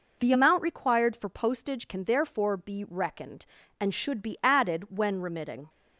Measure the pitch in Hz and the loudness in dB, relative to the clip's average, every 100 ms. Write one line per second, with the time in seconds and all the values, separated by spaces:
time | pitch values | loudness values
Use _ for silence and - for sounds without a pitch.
0 | _ _ 247 254 277 359 330 - 262 233 | _ _ 4 6 6 4 0 -2 0 4
1 | 240 226 196 - 226 254 - 262 - 185 | 2 0 -10 -2 -2 -2 -4 -6 -6 -6
2 | 185 254 302 - 208 196 - 202 208 175 | 0 0 0 0 -2 -2 -6 -8 -8 -4
3 | 170 - 123 110 - - _ _ 196 - | -6 -6 -14 -14 -20 -20 _ _ -2 0
4 | - 240 220 - 254 277 196 165 196 196 | -2 -4 -6 -2 2 2 2 -2 -6 -2
5 | 208 190 180 165 151 120 151 _ _ | -2 -2 -4 -6 -8 -10 -14 _ _